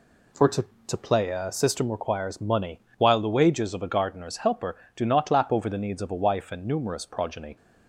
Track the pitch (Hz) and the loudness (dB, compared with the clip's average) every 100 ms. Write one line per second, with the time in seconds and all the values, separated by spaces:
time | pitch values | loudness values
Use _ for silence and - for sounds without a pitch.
0 | _ _ _ - 139 - - _ - - | _ _ _ 2 4 4 -6 _ -8 -8
1 | - 117 92 90 95 - 135 - 123 110 | 2 2 2 -4 -4 0 0 2 -2 -2
2 | - 101 95 - 104 113 90 80 _ _ | -2 -2 -4 -6 0 0 -2 -10 _ _
3 | 113 117 107 117 160 139 104 95 92 104 | 4 6 2 4 4 4 -4 -4 -2 0
4 | 95 - 85 - 220 233 - - - - | 0 -4 -12 -2 -2 -2 -6 -8 -18 -4
5 | 117 139 147 139 127 120 104 101 101 95 | 2 2 4 2 2 0 0 -4 -4 -6
6 | 95 90 101 98 - 90 98 156 113 82 | -6 0 0 0 -6 -10 -4 -4 -4 -6
7 | - - 85 - 76 73 _ _ | -8 -6 -6 -6 -14 -16 _ _